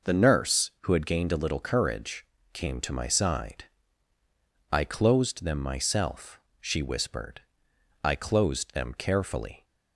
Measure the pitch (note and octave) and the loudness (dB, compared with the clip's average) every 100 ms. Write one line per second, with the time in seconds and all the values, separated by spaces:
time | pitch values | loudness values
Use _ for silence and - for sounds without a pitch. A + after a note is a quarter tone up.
0 | - F#2 B2 F#2 - - - _ - F2 | 2 6 6 6 2 0 -2 _ 2 2
1 | D2+ E2+ E2+ E2 D2+ C#2 - B2 D#2+ G#1+ | 2 0 0 0 0 -4 0 0 2 -2
2 | - - _ _ _ - D#2 B1+ - C2 | -8 -12 _ _ _ -6 -4 -4 -4 -4
3 | A#1+ - G2 C2+ A1 - - _ _ _ | 0 2 2 0 -4 -14 -20 _ _ _
4 | _ _ _ _ _ _ _ D2+ D2 - | _ _ _ _ _ _ _ -2 -2 2
5 | G#2+ B2+ B2+ - E2+ D2+ C2+ C2+ - G#2+ | 4 4 2 -4 -4 -2 -2 -4 -2 0
6 | E2+ - - - _ _ - D#2+ C2 B1 | -2 -6 -18 -20 _ _ -6 -4 -2 -4
7 | - A#1+ A1+ - _ _ _ _ _ _ | -4 -8 -10 -16 _ _ _ _ _ _
8 | D2 C#2+ - G#2+ F#2+ C2+ - - A#1+ - | -2 -2 2 2 2 0 -4 -6 -6 -6
9 | - G2 F#2 B1+ G#1+ - _ _ _ | 0 0 0 -6 -8 -14 _ _ _